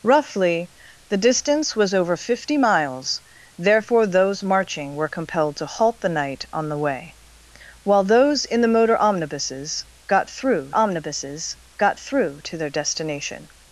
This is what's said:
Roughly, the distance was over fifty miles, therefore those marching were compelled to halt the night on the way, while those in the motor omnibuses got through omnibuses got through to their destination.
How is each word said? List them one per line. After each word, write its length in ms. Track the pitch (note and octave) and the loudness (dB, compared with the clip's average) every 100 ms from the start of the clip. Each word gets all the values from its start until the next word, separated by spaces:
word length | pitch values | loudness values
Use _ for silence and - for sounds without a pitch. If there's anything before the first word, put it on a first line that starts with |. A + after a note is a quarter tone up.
Roughly, 680 | A3 C#4+ - G3 F3+ E3+ F3 - - - - | 6 4 2 -2 0 0 -6 -16 -20 -20 -4
the 80 | G3 | 2
distance 580 | A3+ B3+ - D4 D4+ | 2 2 0 0 0
was 180 | A3 G3+ | 0 2
over 240 | G3 F3 E3+ | 2 0 -2
fifty 400 | - A#3+ - D4 | -2 -4 -2 2
miles, 640 | A#3+ F3+ C#3+ C3 C3+ - - - - | 4 4 0 -4 -8 -8 -10 -20 -20
therefore 520 | - F3+ A3 G#3+ A#3 G#3+ | -2 2 2 4 2 4
those 340 | F#3 F#3+ G3 | 4 2 0
marching 540 | F#3+ F#3+ F#3 D#3 C#3 | 0 0 0 -8 -8
were 120 | C#3+ D#3 | -4 -4
compelled 500 | - D#3+ F3 D3+ D3 | -4 -6 -2 -2 -2
to 100 | D3+ | -10
halt 340 | - A3+ A#3 | 0 0 2
the 80 | F#3+ | -2
night 380 | D#3 C#3 C3 - | -2 -4 -8 -8
on 180 | - D3+ | -8 -6
the 80 | D3 | -4
way, 360 | D3 C3 E3+ - - - - - - - | -4 -4 -10 -20 -20 -20 -20 -20 -20 -8
while 200 | G3+ G3+ | 2 2
those 400 | G3 A#3 C#4+ C#4 | 6 6 6 2
in 160 | - A#3 | 0 2
the 60 | A#3 | 4
motor 320 | A3+ A3+ A3+ | 4 4 4
omnibuses 840 | G#3 F#3+ D3+ C#3+ - C3 D3+ - - - - | 4 2 -4 -6 -8 -8 -8 -10 -10 -20 0
got 200 | G3 - | 0 0
through 460 | - C4 F#3+ C3+ | -4 0 0 0
omnibuses 840 | G#3+ A3 E3+ D#3 D3 C3+ D3 - - - - | 0 0 -2 -6 -8 -10 -10 -10 -12 -18 0
got 200 | G3+ - | 0 0
through 440 | - C#4 F3+ C#3+ | -4 0 0 -4
to 120 | - E3 | -12 -6
their 140 | D3+ | -4
destination. 800 | D3+ D3 - D#3+ C#3+ - - A2 - - | -4 -4 -4 -6 -6 -8 -12 -18 -20 -20